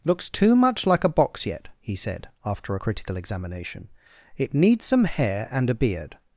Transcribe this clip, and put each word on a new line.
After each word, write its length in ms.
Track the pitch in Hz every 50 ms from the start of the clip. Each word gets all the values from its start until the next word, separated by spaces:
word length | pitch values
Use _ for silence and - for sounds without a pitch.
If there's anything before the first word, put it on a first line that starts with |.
| _
"Looks 260 | 160 180 175 - -
too 260 | - - 196 220 240
much 320 | 247 254 254 240 - -
like 160 | 190 180 170 -
a 60 | 175
box 360 | 156 - 143 - - - -
yet," 240 | 107 82 - - - - _
he 160 | _ - 101
said, 340 | 95 - 110 90 - - - _ _ _
after 300 | 107 - - - - 98
a 40 |
critical 420 | 95 - 117 101 - - - 95
examination. 720 | 92 90 - 104 92 90 87 90 87 87 - - 98 92 - - _ _ _ _ - _ _ -
"It 180 | - 139 - -
needs 320 | 139 170 214 240 226 -
some 200 | - 262 254 226
hair 420 | - - - 135 101 98 101 110 -
and 180 | 127 135 127 120
a 40 | 123
beard. 440 | 110 135 113 92 82 78 69 - _ _ _ _